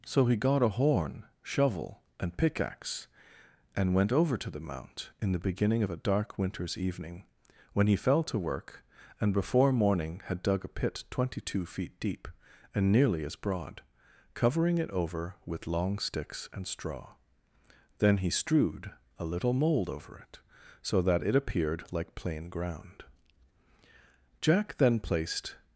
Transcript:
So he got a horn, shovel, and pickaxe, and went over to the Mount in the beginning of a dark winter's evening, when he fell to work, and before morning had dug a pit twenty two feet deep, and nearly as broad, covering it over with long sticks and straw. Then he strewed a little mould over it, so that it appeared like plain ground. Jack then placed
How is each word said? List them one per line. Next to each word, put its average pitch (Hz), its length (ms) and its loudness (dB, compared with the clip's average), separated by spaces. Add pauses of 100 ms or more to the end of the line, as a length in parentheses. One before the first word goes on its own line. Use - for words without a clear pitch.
So 131 200 4
he 120 100 4
got 131 280 2
a 117 60 4
horn, 117 560 0 (160)
shovel, 98 600 -2 (180)
and 87 180 -4
pickaxe, - 680 -2 (680)
and 92 200 2
went 98 160 4
over 147 260 2
to - 120 -8
the 78 100 -10
Mount 71 520 -12 (100)
in 98 100 2
the 90 80 2
beginning 107 440 2
of 98 100 0
a 82 60 -4
dark 104 420 -2
winter's 92 380 -4
evening, 87 500 -6 (460)
when 101 140 4
he 101 100 6
fell 143 300 2
to - 140 -4
work, 78 460 -6 (340)
and 104 140 2
before 127 400 4
morning 95 520 2
had 90 180 -4
dug 98 200 2
a - 60 -10
pit - 400 -6
twenty - 320 -4
two 92 240 -4
feet - 340 -8
deep, - 280 -4 (460)
and 98 180 4
nearly 104 320 4
as 76 120 -6
broad, 92 460 -6 (540)
covering 165 420 2
it 165 140 0
over 87 440 -2 (100)
with 82 220 -6
long 90 320 0
sticks - 540 -8
and 95 140 -8
straw. - 480 -8 (840)
Then 101 200 6
he 92 100 0
strewed 101 640 0 (260)
a 87 80 -6
little 90 280 0
mould 131 360 0
over - 300 -10
it, - 200 -20 (440)
so 98 180 2
that 87 220 4
it 107 120 2
appeared 85 560 0
like 85 240 -6
plain 82 340 -6
ground. 87 540 -8 (1400)
Jack 190 360 2
then 120 220 4
placed - 580 -4 (180)